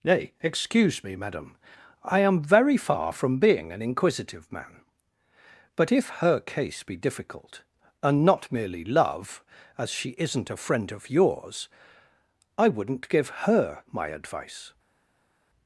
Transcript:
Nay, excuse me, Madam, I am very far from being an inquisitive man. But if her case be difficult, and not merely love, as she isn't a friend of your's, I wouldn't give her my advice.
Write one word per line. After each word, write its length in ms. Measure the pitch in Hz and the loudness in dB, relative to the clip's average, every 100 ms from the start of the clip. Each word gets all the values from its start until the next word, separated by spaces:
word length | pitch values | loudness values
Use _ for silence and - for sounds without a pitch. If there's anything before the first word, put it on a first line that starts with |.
Nay, 300 | 151 175 - _ | 4 2 0 _
excuse 640 | 165 - - 233 202 - | -4 -4 2 4 4 2
me, 120 | 98 | -10
Madam, 420 | 95 101 85 73 _ - - - _ | -8 -8 -8 -12 _ -20 -20 -20 _
I 160 | - 190 | -2 2
am 220 | 196 185 | 4 2
very 340 | 147 208 277 269 | 6 6 6 2
far 360 | - 101 80 | 0 -2 -2
from 240 | - 131 131 | -2 -2 4
being 340 | 214 127 80 | 4 4 -2
an 100 | 92 | -6
inquisitive 680 | 113 127 180 - 98 87 - | -4 0 0 0 -10 -14 -12
man. 300 | 82 - - _ _ _ _ _ _ - - _ | -12 -12 -20 _ _ _ _ _ _ -20 -20 _
But 160 | - 160 | -2 2
if 180 | 262 - | 2 0
her 300 | - 170 139 | 0 2 2
case 420 | - - 113 - | -2 -4 -4 -8
be 120 | - | -12
difficult, 680 | 87 135 - - - - - _ _ _ _ | -4 -4 -4 -14 -16 -18 -20 _ _ _ _
and 240 | 143 143 | 2 4
not 260 | 170 185 - | 4 2 -2
merely 320 | 120 101 87 | -4 -4 -6
love, 600 | 85 147 98 76 107 - _ - - - | 0 2 2 -2 -12 -18 _ -20 -20 -10
as 140 | 123 | -8
she 240 | - - 123 | -6 -8 -6
isn't 320 | 160 131 - | -4 -4 -6
a 80 | 98 | -10
friend 340 | - 131 98 | -2 -2 -2
of 180 | 104 - | -12 -2
your's, 600 | 139 175 78 - - - _ - - _ _ _ _ _ - | 2 2 2 -10 -14 -14 _ -20 -20 _ _ _ _ _ 2
I 100 | 220 | 2
wouldn't 420 | 110 101 131 - | 2 -4 -6 0
give 200 | 160 135 - | 0 0 -4
her 380 | - 220 92 73 _ | 2 2 2 -6 _
my 160 | - 76 | -4 -4
advice. 680 | 76 - 78 - - - _ _ _ _ _ _ _ _ _ | -6 -10 -10 -10 -16 -18 _ _ _ _ _ _ _ _ _